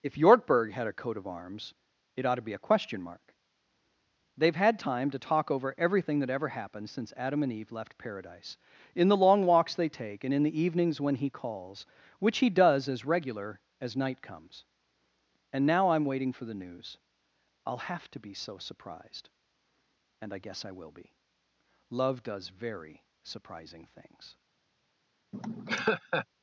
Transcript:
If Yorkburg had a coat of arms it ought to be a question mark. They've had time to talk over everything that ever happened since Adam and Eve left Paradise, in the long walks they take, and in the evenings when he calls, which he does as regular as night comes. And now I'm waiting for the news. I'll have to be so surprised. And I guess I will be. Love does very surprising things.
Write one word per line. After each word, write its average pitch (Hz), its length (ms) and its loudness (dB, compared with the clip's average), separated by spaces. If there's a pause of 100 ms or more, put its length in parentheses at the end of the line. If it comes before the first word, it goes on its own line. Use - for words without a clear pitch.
If 143 120 -4
Yorkburg 147 560 6
had 117 160 -4
a 101 60 -4
coat 113 220 -6
of 98 120 -10
arms 90 460 -12 (440)
it 131 80 -4
ought 123 100 2
to 120 60 -6
be 110 120 -8
a - 140 -12
question 208 340 2
mark. 87 340 -16 (1000)
They've 156 180 4
had 208 220 4
time 135 340 -2
to 135 80 -6
talk 156 300 0
over 135 280 -2
everything 170 420 2
that 131 100 0
ever 135 200 -2
happened 107 400 -10
since 120 260 -10
Adam 135 260 -2
and 131 120 -2
Eve 110 180 -10
left 110 260 -12
Paradise, 92 600 -12 (360)
in 175 140 6
the 202 80 8
long 190 300 8
walks 170 300 6
they 170 120 0
take, 107 380 -8
and 135 80 2
in 143 100 4
the 156 180 2
evenings 170 380 2
when 143 160 0
he 135 140 -2
calls, 98 560 -10 (340)
which 220 200 2
he 254 100 6
does 160 400 6
as 120 160 -6
regular 117 560 -2 (180)
as 120 160 -8
night 131 260 -2
comes. 85 440 -18 (880)
And 135 120 2
now 175 260 4
I'm 156 140 2
waiting 131 280 -2
for - 100 -12
the 113 100 -8
news. 90 440 -12 (680)
I'll 120 220 -6
have - 240 -8
to - 80 -12
be 104 140 -14
so 98 240 -12
surprised. - 720 -16 (920)
And 101 140 -10
I 98 40 -10
guess 95 280 -12
I 101 60 -12
will 87 200 -14
be. - 220 -20 (760)
Love 127 340 -2
does 101 260 -10
very 92 540 -12 (200)
surprising 82 640 -16
things. - 540 -20 (2000)